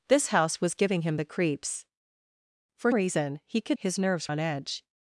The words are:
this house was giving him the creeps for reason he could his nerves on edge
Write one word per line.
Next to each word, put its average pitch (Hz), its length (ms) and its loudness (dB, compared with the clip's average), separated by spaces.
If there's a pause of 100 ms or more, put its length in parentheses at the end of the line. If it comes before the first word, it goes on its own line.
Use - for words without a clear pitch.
this 285 200 6
house 160 320 2
was 175 140 0
giving 190 300 0
him 160 140 0
the 151 80 -2
creeps - 600 -2 (880)
for 240 180 0
reason 160 520 0
he - 160 -2
could - 160 -2
his 185 200 -2
nerves 190 320 -2
on 151 120 -4
edge 156 440 -6 (180)